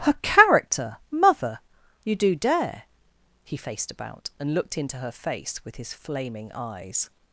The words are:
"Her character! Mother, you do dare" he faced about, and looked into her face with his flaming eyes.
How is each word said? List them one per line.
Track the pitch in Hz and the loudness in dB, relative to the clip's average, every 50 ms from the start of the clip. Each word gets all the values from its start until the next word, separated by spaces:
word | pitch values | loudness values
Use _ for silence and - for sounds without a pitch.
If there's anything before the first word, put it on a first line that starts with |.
"Her | - 294 285 - - | 4 2 2 2 -2
character! | - - 392 427 415 269 - - _ - - 123 110 - - - _ | 4 8 8 8 10 8 4 4 _ -6 -4 -4 -8 -8 -14 -14 _
Mother, | 294 320 370 392 320 - 131 117 110 - _ _ _ _ _ _ _ _ _ | 0 4 6 6 6 4 -2 -6 -6 -8 _ _ _ _ _ _ _ _ _
you | 214 214 | -4 0
do | - 208 196 180 | 2 2 2 2
dare" | 139 - 240 320 349 247 143 - - - _ _ _ _ _ _ _ _ _ _ _ _ | 2 2 0 2 2 0 -4 -6 -10 -18 _ _ _ _ _ _ _ _ _ _ _ _
he | - - | -10 -10
faced | - - 131 107 - - - | -8 -8 -10 -8 -8 -10 -10
about, | - - 113 110 110 - _ - _ _ | -10 -12 -12 -12 -14 -14 _ -16 _ _
and | 143 147 151 | -4 0 0
looked | 180 - - - | 0 -2 -2 -6
into | 165 143 135 - | -6 -6 -6 -8
her | 127 131 120 | -8 -8 -8
face | - - - 165 131 87 - - - - _ | -10 -6 -6 -6 -6 -4 -8 -10 -12 -10 _
with | 117 - | -12 -12
his | - 117 - - | -12 -12 -12 -14
flaming | - - - 147 135 131 123 113 107 110 107 - | -14 -10 -8 -6 -6 -6 -6 -8 -10 -12 -10 -10
eyes. | 123 120 113 104 90 90 92 101 - - - _ _ _ _ | -8 -8 -8 -10 -12 -12 -8 -6 -8 -8 -8 _ _ _ _